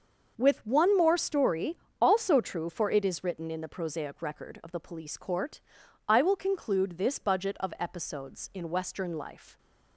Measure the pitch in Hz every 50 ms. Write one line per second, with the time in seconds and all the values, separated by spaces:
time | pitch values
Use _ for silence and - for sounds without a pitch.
0 | _ _ _ _ _ _ _ - 240 277 269 - _ 214 247 294 339 392 415 381
1 | 339 320 339 349 - - - 285 277 214 165 160 185 285 349 _ _ _ _ _
2 | 233 269 403 453 - - 320 254 185 - - 165 160 170 - - 220 202 - 208
3 | 185 190 170 - - 180 165 - 165 160 160 160 160 156 - - 170 156 - 165
4 | 151 143 143 _ 170 151 151 - 135 135 147 143 - - - 165 - - 175 165
5 | 160 151 - - - - 180 175 226 302 - - _ _ _ - - - _ _
6 | _ - 214 240 302 359 403 - - 381 392 - - - 196 185 190 190 170 160
7 | 185 262 - - _ 202 190 190 185 196 196 - - 185 - - 175 170 - 175
8 | - - - 143 135 135 - - - - - 196 170 160 160 180 185 - - -
9 | 190 175 170 156 139 - - - - - - _ _ _ _ _ _ _ _